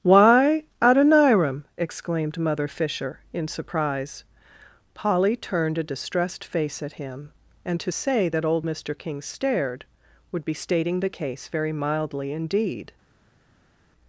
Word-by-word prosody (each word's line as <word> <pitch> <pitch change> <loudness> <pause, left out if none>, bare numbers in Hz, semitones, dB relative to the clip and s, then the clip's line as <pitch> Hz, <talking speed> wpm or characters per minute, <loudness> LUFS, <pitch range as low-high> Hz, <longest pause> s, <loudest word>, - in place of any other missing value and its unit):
"Why, 240 +11 +8 0.2
Adoniram!" 245 - +6
exclaimed 165 -1 -4
Mother 150 -3 -1
Fisher, 145 -2 -4
in 165 -2 -4
surprise. 145 -4 -4 0.7
Polly 205 +1 +2
turned 165 -7 -2
a 165 - 0
distressed 175 +5 -4
face 155 -3 -4
at 145 0 -7
him; 140 +1 -11 0.3
and 175 -2 -2
to 180 - -3
say 210 - +1
that 160 0 -2
old 165 +1 0
Mister 155 -2 -5
King 145 -1 -9
stared 145 - -3 0.5
would 175 -3 -4
be 155 - -3
stating 170 +2 -1
the 190 +1 -1
case 140 -8 -7
very 155 -1 -2
mildly 145 -2 -3
indeed. 175 +7 -3
160 Hz, 130 wpm, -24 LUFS, 150-185 Hz, 0.7 s, Why